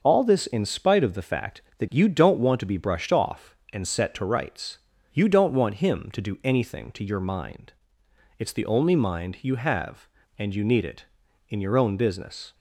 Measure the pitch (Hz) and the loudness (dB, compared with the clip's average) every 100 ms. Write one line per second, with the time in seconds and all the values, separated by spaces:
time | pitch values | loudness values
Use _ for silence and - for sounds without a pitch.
0 | 139 196 240 196 - 113 104 - 185 202 | 4 4 4 2 2 -4 -4 0 2 4
1 | 120 92 - 65 52 - _ _ 107 127 | 2 -2 -6 -6 -6 -14 _ _ -2 2
2 | 208 160 170 170 123 127 95 95 101 85 | 2 6 4 6 2 0 -2 -4 -2 -4
3 | - 175 - - - _ _ 104 92 - | 0 0 0 -6 -18 _ _ -10 -6 -2
4 | 110 - 98 117 - - - - _ _ | -4 -4 -2 -2 -4 -12 -14 -16 _ _
5 | _ 139 208 196 185 131 113 98 185 92 | _ 0 4 4 4 2 0 0 -2 -2
6 | 104 - 101 98 131 131 113 - 57 - | -6 -8 -6 -4 0 0 -2 -10 -14 -10
7 | 101 101 95 92 62 - - _ _ _ | -6 -4 -4 -6 -8 -14 -20 _ _ _
8 | _ _ _ _ 113 - 95 113 165 175 | _ _ _ _ -8 -6 0 2 4 2
9 | 104 85 90 95 131 127 147 110 - - | 2 -2 -6 -6 -4 -2 0 -2 -4 -12
10 | _ _ _ - 104 98 104 120 82 - | _ _ _ -8 -4 -2 2 2 0 -10
11 | - _ _ _ _ 104 95 123 117 98 | -20 _ _ _ _ -6 0 2 2 2
12 | 117 92 - - - _ | -2 -2 -12 -16 -20 _